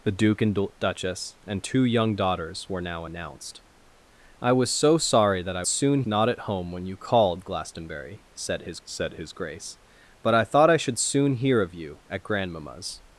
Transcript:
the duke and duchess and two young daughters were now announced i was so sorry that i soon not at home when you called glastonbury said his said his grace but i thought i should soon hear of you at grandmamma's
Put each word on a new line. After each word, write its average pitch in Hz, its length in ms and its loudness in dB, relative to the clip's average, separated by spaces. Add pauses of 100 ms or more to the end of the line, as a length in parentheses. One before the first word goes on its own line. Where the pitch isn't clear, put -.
the 107 80 0
duke 107 300 2
and 107 160 2 (220)
duchess 92 560 -4 (100)
and 101 180 -6
two 131 220 2
young 113 300 2
daughters 92 520 -2
were 92 140 -6
now 85 240 -8
announced 80 580 -12 (800)
i 123 120 4
was 127 180 2
so 151 260 4
sorry 104 460 4
that 92 140 -4
i 90 80 -4
soon 139 400 2
not 107 220 2
at 120 120 -2
home 90 300 -4
when 90 160 -8
you 92 100 -8
called 92 480 2
glastonbury 82 800 -10 (120)
said - 280 -6
his 85 220 -10
said - 300 -6
his 80 180 -12
grace - 480 -12 (440)
but 113 120 2
i 113 80 6
thought 151 280 6
i 160 60 6
should 127 220 -2
soon 143 360 2
hear 123 260 2
of 87 140 -2
you 76 240 -12 (120)
at 95 140 -6
grandmamma's 85 800 -6 (160)